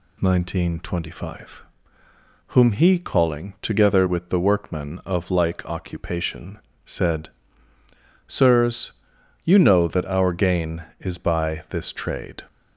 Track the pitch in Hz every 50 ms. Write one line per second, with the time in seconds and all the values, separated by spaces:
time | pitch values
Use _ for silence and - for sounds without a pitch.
0 | _ _ _ _ - 92 92 90 87 - - 92 87 87 85 80 - - - 87
1 | 80 80 - - - 80 - - - - - - - _ _ _ _ _ _ _
2 | _ _ _ _ _ _ _ _ _ _ - 127 123 120 101 104 156 185 185 175
3 | 175 - - 90 85 80 78 73 82 101 - _ - - 104 104 104 101 101 95
4 | 95 92 90 85 - _ 92 87 90 98 104 101 - - 85 76 73 71 80 87
5 | - - 95 87 87 - 92 90 87 85 85 - - 85 82 80 _ - - 78
6 | - - 90 87 82 - - 62 58 - 104 - _ _ _ _ _ - - -
7 | 95 85 80 78 78 - _ _ _ _ _ _ _ _ _ _ _ - _ _
8 | _ _ _ _ _ - - - 135 127 123 120 120 120 117 - - - - _
9 | _ _ _ _ _ _ _ _ _ 160 185 202 165 113 95 87 85 82 - 92
10 | 87 92 95 95 95 92 87 87 101 92 90 87 82 80 82 80 80 - _ _
11 | - 95 87 - _ 90 82 80 80 80 80 80 - _ - 85 - - - -
12 | - - 76 64 55 50 - - - _ _ _ _ _ _